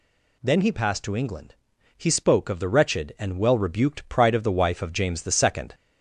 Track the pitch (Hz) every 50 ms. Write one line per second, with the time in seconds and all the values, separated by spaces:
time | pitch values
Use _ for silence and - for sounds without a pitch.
0 | _ _ _ _ _ _ _ _ - 120 147 190 185 226 - - 117 104 98 -
1 | - 107 101 110 135 120 95 73 71 - - _ _ _ _ _ _ _ _ _
2 | - 165 156 - _ 185 139 98 - - 98 85 95 92 101 143 151 - - 90
3 | 76 71 - - 107 98 92 90 104 117 127 110 101 87 82 101 127 147 - -
4 | - - - - 120 117 113 113 107 113 92 90 90 85 90 - 95 85 85 95
5 | 98 90 85 82 - 98 - - - 104 - - 65 65 - _ _ _ _ _